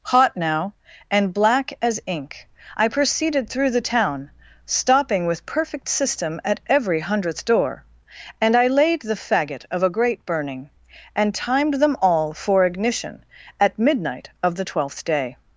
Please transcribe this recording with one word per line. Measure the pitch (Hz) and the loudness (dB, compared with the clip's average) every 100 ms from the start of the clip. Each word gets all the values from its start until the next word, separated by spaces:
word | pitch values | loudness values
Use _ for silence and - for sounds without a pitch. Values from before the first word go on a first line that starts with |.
Hot | - 254 262 | 2 4 4
now, | - 165 156 190 _ _ - - | 2 -2 0 -2 _ _ -20 -2
and | 202 196 | 0 0
black | 190 214 254 269 - | 2 4 2 -2 -2
as | 240 214 - | -2 -2 -6
ink, | 165 139 - - _ - - | -8 -8 -16 -20 _ -16 -2
I | 226 | -2
proceeded | 247 285 - 311 294 220 | 0 -2 0 0 -2 -4
through | 254 277 | -2 0
the | 240 | 0
town, | 233 240 185 139 143 - - - | 0 0 0 -2 -10 -18 -20 -20
stopping | - - - 262 277 196 170 | -8 -4 2 2 4 -2 0
with | 165 - | -4 -4
perfect | 302 320 277 - | -4 -4 -6 -6
system | - 269 - 160 160 | -4 -4 -2 -6 -4
at | 202 208 - | -4 -4 0
every | 285 214 160 | 0 2 -2
hundredth | 160 214 170 151 - | -2 -2 -2 -6 0
door: | 226 135 - _ _ _ - - - | 2 2 -4 _ _ _ -20 -20 -2
and | 220 240 | 2 4
I | 254 | 4
laid | 269 320 330 | 4 2 2
the | 214 214 | -4 -6
faggot | - 190 147 135 - | 0 0 0 -8 -6
of | 180 | 0
a | 185 | 0
great | 190 240 226 | 2 -2 -2
burning: | - 160 143 131 143 _ _ - - - | -4 -4 -4 -8 -14 _ _ -20 -8 -2
and | 214 | 0
timed | 202 - 262 302 277 | -2 -2 0 0 2
them | 294 262 | 2 4
all | 185 165 156 | 2 2 0
for | 151 - 190 | -4 0 2
ignition | 180 180 226 233 - - _ - - _ | 2 0 -2 -2 -8 -14 _ -20 -20 _
at | 202 - | 0 2
midnight | 240 277 156 127 - _ | 0 2 -2 -8 -16 _
of | 180 | -2
the | 175 | -2
twelfth | 185 170 139 - | -4 -2 -4 -6
day. | - 151 127 127 _ | -2 -2 -2 -10 _